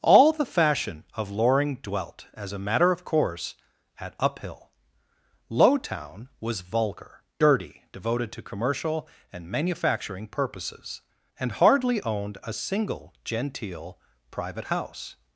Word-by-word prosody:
All 300 +4 +10
the 300 -4 -2
fashion 150 - +2
of 110 -3 -4
Loring 130 +7 +3
dwelt, 100 -6 -6
as 100 -1 -8
a 100 -1 -6
matter 170 - +5
of 180 - -3
course, 120 - 0 0.5
at - - -9
Uphill. - - -3 0.8
Lowtown 115 - +2
was 115 -4 -3
vulgar, 105 +3 -3 0.2
dirty, - - +3
devoted 115 0 -2
to - - -10
commercial 145 +8 -2 0.2
and 85 0 -11
manufacturing 150 - -1
purposes, 110 - -5 0.4
and 125 -2 -2
hardly 250 - +5
owned 105 -3 -4
a 115 - -6
single 195 - -3
genteel 110 - -5 0.3
private - - -6
house. - - -5
115 Hz, 120 wpm, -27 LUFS, 100-155 Hz, 0.8 s, All